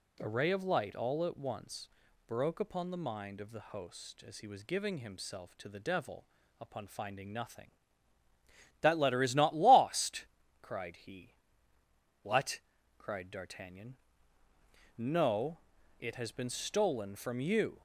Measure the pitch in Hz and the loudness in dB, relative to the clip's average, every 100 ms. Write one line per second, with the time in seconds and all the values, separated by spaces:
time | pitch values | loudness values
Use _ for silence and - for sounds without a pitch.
0 | _ - 110 113 160 196 190 156 104 95 | _ -10 -4 0 2 0 2 2 0 -4
1 | 117 151 170 - 135 107 - - - _ | -4 -2 -2 -4 -6 -6 -10 -14 -16 _
2 | _ _ - 117 147 165 202 180 180 180 | _ _ -6 -2 -2 -2 -6 -4 -6 -4
3 | 147 107 101 101 104 113 - 104 87 - | -4 -4 -8 -10 -12 -12 -12 -12 -10 -14
4 | - - 110 - 107 101 107 180 208 170 | -18 -18 -18 -14 -12 -12 -6 -4 -4 -6
5 | 113 92 - 98 90 - 107 104 131 175 | -8 -10 -12 -12 -14 -14 -12 -8 -2 -2
6 | 123 90 _ _ _ _ - 110 101 - | -4 -14 _ _ _ _ -12 -12 -10 -10
7 | 104 98 98 110 113 - - _ _ _ | -8 -8 -8 -8 -8 -12 -20 _ _ _
8 | _ _ _ _ _ - - _ 151 165 | _ _ _ _ _ -20 -20 _ 4 6
9 | 139 123 131 131 151 156 208 240 107 - | 4 4 4 6 4 6 10 12 10 0
10 | - - - _ _ _ - 104 87 85 | -4 -6 -14 _ _ _ -8 -6 -6 -10
11 | - 98 92 _ _ _ _ _ _ _ | -16 -16 -18 _ _ _ _ _ _ _
12 | _ _ 101 123 - - _ _ _ _ | _ _ 2 2 2 -10 _ _ _ _
13 | - 101 92 98 90 - 92 90 113 131 | -8 -6 -6 -10 -10 -12 -14 -14 -16 -18
14 | _ _ _ _ _ _ _ - - - | _ _ _ _ _ _ _ -20 -20 -6
15 | 117 170 139 104 143 170 _ _ - - | 0 4 4 4 -2 -6 _ _ -20 -10
16 | 117 120 113 - 123 - - 208 202 127 | -8 -6 -8 -6 -6 -6 -2 2 2 0
17 | 101 101 127 123 147 220 139 - | -6 -8 -6 -4 0 0 0 -4